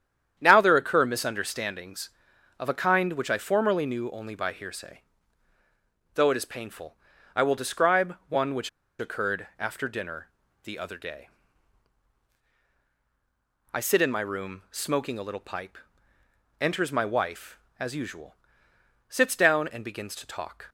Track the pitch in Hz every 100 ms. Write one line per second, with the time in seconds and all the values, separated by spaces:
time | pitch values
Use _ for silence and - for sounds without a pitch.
0 | _ _ _ _ 160 202 196 151 - 170
1 | 127 120 127 104 95 - 107 90 90 98
2 | - _ _ _ _ _ 127 135 185 185
3 | 185 151 131 107 - 202 220 185 143 120
4 | 120 110 110 104 95 101 95 - - -
5 | _ _ _ _ _ _ _ _ _ _
6 | _ - 147 123 - 123 110 - 80 _
7 | _ _ - - 139 135 127 - 165 185
8 | 180 175 _ 135 139 131 113 _ _ -
9 | 120 - 101 98 - _ 107 - 127 117
10 | 87 80 - _ _ _ - 98 98 104
11 | 87 71 67 _ _ _ _ _ _ _
12 | _ _ _ _ _ _ _ _ _ _
13 | _ _ _ _ _ _ _ 127 - 196
14 | 156 110 101 98 95 92 _ - - 143
15 | 139 117 101 101 - 92 95 - _ _
16 | _ _ _ _ _ _ 151 175 160 135
17 | 110 120 87 87 - - _ _ 127 143
18 | 110 85 71 _ _ _ _ _ _ _
19 | _ - 254 - 170 156 151 117 113 107
20 | 104 - - - 85 - -